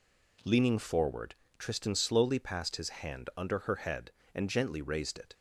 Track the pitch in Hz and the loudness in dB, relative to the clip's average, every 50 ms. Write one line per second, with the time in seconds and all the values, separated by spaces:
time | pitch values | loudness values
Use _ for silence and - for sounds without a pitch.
0 | _ _ _ _ _ _ _ _ - 95 110 123 127 123 117 104 - - - 82 | _ _ _ _ _ _ _ _ 2 4 6 6 8 6 4 2 0 2 2 2
1 | 80 71 58 58 57 - - _ _ _ _ _ - - 113 - - 110 98 - | 2 2 0 -4 -8 -10 -12 _ _ _ _ _ -6 -4 -4 -2 0 0 0 0
2 | - - 117 117 120 127 135 123 - - 98 87 85 - - - 82 - - - | 0 4 4 4 4 4 2 -2 -2 -4 -6 -4 -4 -6 -6 -6 -8 -8 -8 -8
3 | - 82 67 65 62 - - - 90 90 107 95 - - 101 - - 92 76 62 | -8 -8 -8 -8 -10 -10 -6 -6 -2 -2 -2 -2 0 -2 -2 -2 -2 -4 -4 -4
4 | - - _ _ _ _ _ - 101 98 - 120 135 110 78 78 69 67 78 80 | -8 -14 _ _ _ _ _ -4 -2 0 0 0 0 0 -4 -6 -4 -2 -2 -2
5 | 73 - - - - _ - _ | -2 -4 -8 -10 -14 _ -18 _